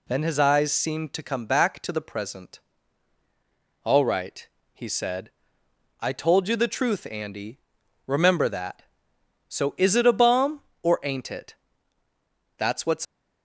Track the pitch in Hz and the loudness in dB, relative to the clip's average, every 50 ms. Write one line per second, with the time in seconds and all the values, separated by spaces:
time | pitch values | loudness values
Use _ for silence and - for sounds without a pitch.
0 | _ - 123 139 156 165 147 139 143 139 143 147 151 147 - - - 160 156 156 | _ -4 -4 -2 -2 -2 2 2 4 4 4 4 2 0 -2 -2 -2 -4 -4 -4
1 | 160 147 - - 151 - 143 123 113 107 131 143 165 190 - - - - 160 156 | -6 -6 -8 -12 -8 -6 -6 -6 -2 0 2 2 2 2 0 -6 -10 -6 -6 -6
2 | - - - 113 104 - - 95 92 - - - _ _ _ _ _ _ _ _ | -6 -4 -6 -6 -6 -6 -10 -14 -16 -18 -20 -20 _ _ _ _ _ _ _ _
3 | _ _ _ _ _ _ _ _ _ _ _ _ _ _ _ _ _ 113 123 143 | _ _ _ _ _ _ _ _ _ _ _ _ _ _ _ _ _ 2 4 4
4 | 135 117 101 92 92 - _ - - _ _ _ _ _ _ _ 123 107 - - | 4 4 0 0 -4 -6 _ -16 -20 _ _ _ _ _ _ _ -10 -8 -6 -6
5 | 110 92 90 95 104 - _ _ _ _ _ _ _ _ _ _ _ _ _ _ | -4 -4 -4 -6 -8 -10 _ _ _ _ _ _ _ _ _ _ _ _ _ _
6 | - 127 127 - - 165 175 196 185 185 233 208 233 226 - - 254 247 214 - | -6 -6 -6 0 2 4 4 4 4 0 0 0 0 -2 -2 -2 -2 -2 -2 -2
7 | - 156 113 107 104 104 98 104 101 107 127 _ _ _ _ _ _ _ _ _ | -6 -10 -10 -8 -8 -8 -8 -10 -10 -12 -12 _ _ _ _ _ _ _ _ _
8 | _ - 139 147 170 185 185 156 139 117 98 90 90 92 - _ _ _ _ _ | _ -4 0 2 4 2 4 2 0 -2 -2 -4 -8 -8 -10 _ _ _ _ _
9 | _ _ _ _ _ _ _ _ _ _ - - 143 143 - - 185 196 180 240 | _ _ _ _ _ _ _ _ _ _ -4 -2 -2 -2 0 2 2 2 4 4
10 | 220 240 226 190 240 240 240 254 269 294 311 285 _ _ _ _ - 170 175 - | 4 4 6 6 4 4 6 4 2 0 -4 -8 _ _ _ _ 2 2 2 2
11 | - 143 135 131 - - 104 92 - - - _ _ _ _ _ _ _ _ _ | 0 -4 -4 -4 -6 -8 -10 -10 -10 -14 -20 _ _ _ _ _ _ _ _ _
12 | _ _ _ _ _ _ _ _ _ _ _ _ 110 113 127 - - 165 160 - | _ _ _ _ _ _ _ _ _ _ _ _ -2 -2 -2 -2 -2 -2 -2 -2
13 | - _ _ _ _ _ _ _ | -4 _ _ _ _ _ _ _